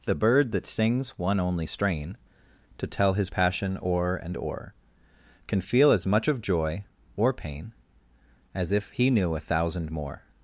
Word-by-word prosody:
THE - - +2
bird 120 +3 +4
that - - -2
sings 125 +4 0
one 95 +3 +1
only 90 -3 -1
strain, 85 -2 -2 0.6
To - - -4
tell 100 -1 +1
his 100 -2 0
passion 95 +1 0
o'er 90 0 0
and 85 +1 -7
o'er, - - -7 0.7
Can 95 - 0
feel 125 +9 +5
as 95 - +4
much 105 +8 +2
of 130 -7 +1
joy 85 -1 -1 0.3
or 120 +6 +3
pain 75 +4 -10 0.8
As 90 0 -2
if 105 0 0
he 125 +1 +2
knew 90 -10 +2
a - - -7
thousand 80 0 -2
more. 75 -3 -7
95 Hz, 165 wpm, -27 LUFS, 85-110 Hz, 0.8 s, feel